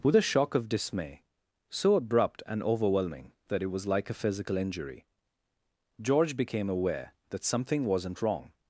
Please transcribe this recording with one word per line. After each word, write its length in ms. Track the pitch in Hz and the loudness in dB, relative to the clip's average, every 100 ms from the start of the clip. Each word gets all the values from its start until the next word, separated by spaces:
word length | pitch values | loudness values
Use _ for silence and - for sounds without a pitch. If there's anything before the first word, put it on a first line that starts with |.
With 140 | 139 | 6
a 60 | 214 | 4
shock 340 | 196 139 139 | 4 2 2
of 140 | 131 113 | 0 0
dismay 540 | 110 - 98 73 71 _ _ _ _ _ | -2 -2 -4 -6 -12 _ _ _ _ _
so 280 | - 196 202 | 0 2 2
abrupt 440 | 113 117 104 - - | 4 4 4 -2 -6
and 160 | 107 | -2
overwhelming 680 | 101 113 104 95 92 71 64 _ _ | 0 2 4 2 0 -6 -14 _ _
that 140 | 101 | -2
it 40 | 95 | -2
was 180 | 95 | -2
like 240 | 98 98 - | 0 -2 -2
a 60 | |
physical 420 | 113 107 98 98 95 | -2 -2 -2 -4 -2
injury, 500 | 95 90 69 62 _ _ _ _ _ _ _ _ _ - | -2 -4 -10 -12 _ _ _ _ _ _ _ _ _ -8
George 360 | 110 143 165 131 | 2 4 2 0
became 320 | 123 110 98 | -2 -2 -2
aware 460 | 92 92 73 64 _ _ | 0 0 -2 -8 _ _
that 160 | 98 - | -8 -2
something 400 | 120 127 151 120 | -2 -2 -2 0
wasn't 360 | 95 90 90 | 0 -2 -2
wrong. 300 | 110 87 64 _ | -2 -2 -8 _